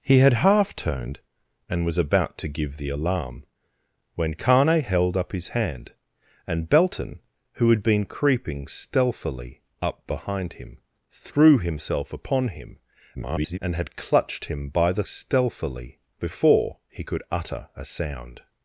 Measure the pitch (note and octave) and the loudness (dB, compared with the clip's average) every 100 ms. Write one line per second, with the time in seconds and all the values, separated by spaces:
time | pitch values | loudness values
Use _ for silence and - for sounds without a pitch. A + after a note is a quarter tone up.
0 | - C3 C3+ A#2 F3 G#3 G3 - - C2+ | 6 6 8 6 4 4 0 -2 -4 -4
1 | A#1+ C#2+ _ _ _ _ _ F2 E2+ E2+ | -6 -10 _ _ _ _ _ -2 0 0
2 | D2+ G2 E2+ - D#2 D2+ D2 C#2 C#2+ C#2+ | 2 0 0 -4 -6 -4 -6 -4 -6 -2
3 | E2 F#2 B1+ B1 - _ _ _ _ _ | -2 -2 -4 -10 -18 _ _ _ _ _
4 | _ - D#2+ D#2 - B2+ D3 E3 B2+ F2+ | _ -4 -4 -2 4 4 4 2 2 2
5 | F2+ F#2 F2 F#2 - A#2+ G2 C2 C2 _ | 2 0 -2 -6 -4 -4 -4 -6 -14 _
6 | _ _ _ _ - E2+ E2 D3+ F#3 - | _ _ _ _ -4 -4 2 2 2 -4
7 | G#1 - _ _ _ - A#2 A2+ A2+ G#2 | -10 -10 _ _ _ 0 2 4 4 2
8 | G2+ - D3 B2+ - C#2+ C#2 - - C3+ | 0 -2 0 0 -4 -8 -8 -8 -2 0
9 | B2+ - D2+ B1+ A#1+ - _ _ F2 - | 0 -2 -6 -6 -12 -16 _ _ -6 -6
10 | - C#2+ - G2 F2+ - A1+ A#1 _ _ | -8 -6 -4 -4 -6 -8 -16 -16 _ _
11 | _ - - C#3+ D#3 C3+ F2 D2+ - D2+ | _ -20 -4 6 8 8 2 -4 -2 -2
12 | C#2+ - - C3+ B2+ D2+ G#1+ - _ _ | -2 -10 -4 -2 -2 -6 -14 -18 _ _
13 | _ B1+ B1+ D#2 D2+ F2+ F#2 E2 E2 - | _ -12 -4 -4 -4 -4 -4 -4 -4 -8
14 | - D3 - - - D2 C#2+ E2+ F2 F#2+ | 2 2 2 -12 -6 -6 -2 2 2 0
15 | - - - C3 B2+ - D2+ B1 B1 _ | -4 -6 0 0 0 -4 -6 -6 -12 _
16 | _ _ E2+ - D#3 G#2+ G#1+ - _ - | _ _ -8 2 6 6 4 -8 _ -12
17 | - E2 - E2+ D#2+ A#1+ - - C#2 - | -6 -6 -4 -6 -4 -8 -10 -10 -6 -4
18 | D#2 C2 A#1+ A#1+ _ _ | -4 -6 -12 -18 _ _